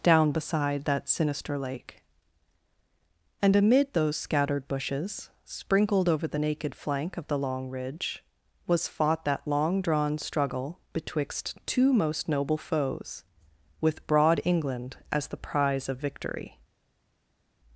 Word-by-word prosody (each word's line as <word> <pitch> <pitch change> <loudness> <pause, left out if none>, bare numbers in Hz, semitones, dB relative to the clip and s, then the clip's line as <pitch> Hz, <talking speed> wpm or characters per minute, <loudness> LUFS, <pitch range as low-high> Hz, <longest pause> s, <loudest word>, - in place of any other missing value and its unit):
Down 160 -3 +7
beside 145 -2 -1
that 140 -2 0
sinister 145 -2 0
lake 130 -6 -7 1.5
and 200 0 +6
amid 255 +8 +5
those 155 -2 +2
scattered 145 -2 0
bushes 140 +7 -4 0.2
sprinkled 195 -2 +2
over 160 -1 +2
the 150 - -3
naked 150 -2 -2
flank 145 +6 -3
of 170 - -7
the 145 -2 0
long 130 -1 -3
ridge 130 +5 -5 0.4
was 170 -1 +2
fought 160 0 0
that 145 +1 -1
long 155 +6 +1
drawn 150 -3 +1
struggle 145 +2 -2
betwixt 150 -3 -4
two 265 +2 +4
most 160 -8 +1
noble 145 +1 +1
foes 150 -4 -3 0.6
with 160 -1 0
broad 155 +2 +5
England 135 -8 -1
as 150 -1 -1
the - - -7
prize 140 -2 0
of 130 -2 -3
victory. 145 -1 -6
150 Hz, 130 wpm, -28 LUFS, 140-165 Hz, 1.5 s, Down